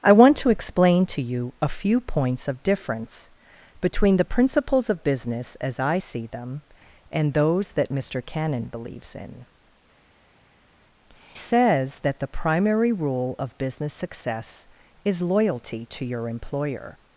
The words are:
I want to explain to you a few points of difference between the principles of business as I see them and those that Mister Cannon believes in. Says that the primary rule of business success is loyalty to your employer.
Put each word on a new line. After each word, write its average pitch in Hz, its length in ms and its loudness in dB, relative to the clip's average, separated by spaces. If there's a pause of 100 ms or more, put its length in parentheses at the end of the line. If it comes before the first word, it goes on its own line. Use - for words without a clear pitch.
I 202 100 8
want 247 240 10
to - 120 0
explain 180 580 4
to - 140 -6
you 123 400 -4
a 143 80 0
few 226 320 0
points 127 460 -2
of 131 160 -6
difference - 680 -4 (520)
between 190 360 4
the 180 80 4
principles 262 640 2
of 190 140 -4
business 123 580 -4
as 131 180 -6
I 147 200 -2
see 120 280 -8
them 123 360 -10 (500)
and 147 220 0
those 165 400 0
that 143 180 -2
Mister 131 300 -4
Cannon 147 460 -4
believes 120 460 -14
in. 120 300 -14 (1900)
Says 190 640 2
that - 220 -4
the 139 60 -4
primary 214 640 2
rule 131 480 -2
of 135 200 -8
business 135 340 -6
success - 760 -8 (380)
is 185 160 -2
loyalty 175 680 -2
to - 160 -8
your 120 200 -4
employer. 139 680 -6 (200)